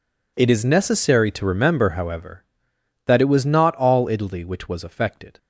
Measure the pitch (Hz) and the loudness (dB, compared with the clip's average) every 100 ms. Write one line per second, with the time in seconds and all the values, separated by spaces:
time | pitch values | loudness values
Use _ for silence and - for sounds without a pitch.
0 | _ _ _ - 123 113 123 165 - 220 | _ _ _ 0 2 2 2 0 0 -2
1 | - 123 107 - 98 92 147 160 101 85 | 2 2 2 -2 -4 0 0 2 0 -2
2 | 85 82 82 87 _ _ _ _ _ _ | -8 -10 -14 -20 _ _ _ _ _ _
3 | - 123 139 143 131 156 160 - 127 127 | 0 2 4 2 2 2 2 2 2 2
4 | 123 107 101 92 87 92 - 87 82 - | 0 -4 -4 -8 -8 -10 -8 -10 -10 -6
5 | 110 _ - _ | -6 _ -20 _